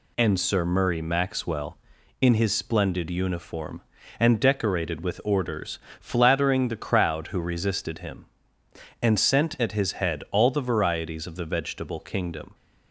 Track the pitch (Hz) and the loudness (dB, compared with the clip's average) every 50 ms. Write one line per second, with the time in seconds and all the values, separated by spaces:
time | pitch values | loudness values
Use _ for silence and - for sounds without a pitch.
0 | _ _ _ - 120 110 98 90 - - 104 92 85 87 90 95 95 92 87 82 | _ _ _ 2 4 4 4 2 2 0 0 0 2 2 2 2 2 2 0 -2
1 | 80 80 85 85 90 92 - - - 90 80 73 73 78 - _ _ _ - _ | -2 -2 0 0 0 -2 -4 -8 -6 -4 -4 -4 -4 -8 -10 _ _ _ -20 _
2 | _ _ _ _ 135 127 117 110 113 104 - - - - 117 107 101 98 87 90 | _ _ _ _ 4 4 4 4 2 0 0 -4 -4 0 2 2 2 2 0 -2
3 | 85 80 87 87 92 92 90 85 - - - 82 78 85 87 87 _ _ _ _ | -4 -4 -2 -2 -2 -2 -2 -4 -6 -8 -8 -8 -6 -8 -10 -12 _ _ _ _
4 | - - - - 117 120 117 104 127 131 135 - - 107 92 85 82 82 85 82 | -20 -20 -4 2 4 4 4 6 4 2 2 2 0 0 0 0 -2 -4 -4 -4
5 | 85 90 85 - - 104 101 95 87 85 78 76 - - - - - - - - | -4 -6 -6 -4 -2 0 0 0 0 -2 -6 -8 -8 -10 -12 -14 -16 -20 -20 -20
6 | - - - 120 120 123 135 135 143 139 131 131 127 117 113 107 - - - 113 | -12 -2 2 4 4 4 4 4 2 2 2 2 0 -2 -4 -6 -2 2 2 4
7 | 98 82 80 80 80 - - 90 85 87 85 85 92 98 92 - - 85 80 - | 4 2 0 -4 -6 -4 -4 -2 -2 -2 -4 -2 -2 -4 -4 -4 -6 -8 -8 -8
8 | - 82 64 58 - _ _ _ _ _ _ _ _ _ _ - - - - _ | -10 -10 -12 -12 -18 _ _ _ _ _ _ _ _ _ _ -20 -20 -20 -8 _
9 | - 117 110 - - - - 139 160 160 - - 120 104 - 107 98 92 - - | 2 2 4 4 2 2 2 2 2 0 0 -2 -2 -2 0 -2 -2 -2 -2 -2
10 | 95 87 78 73 - _ - 104 113 127 127 151 127 123 120 107 98 87 85 82 | -2 -2 -2 -4 -8 _ 2 4 4 4 2 0 -2 0 0 2 2 2 0 -2
11 | 82 80 80 80 80 87 82 90 85 80 90 85 82 - - - - 73 82 82 | -4 -6 -6 -8 -8 -8 -8 -8 -4 -2 -2 -4 -4 -6 -8 -10 -8 -6 -6 -8
12 | - - - 101 90 87 82 78 - - - _ _ _ _ _ _ _ | -8 -6 -4 -4 -4 -4 -6 -8 -12 -14 -18 _ _ _ _ _ _ _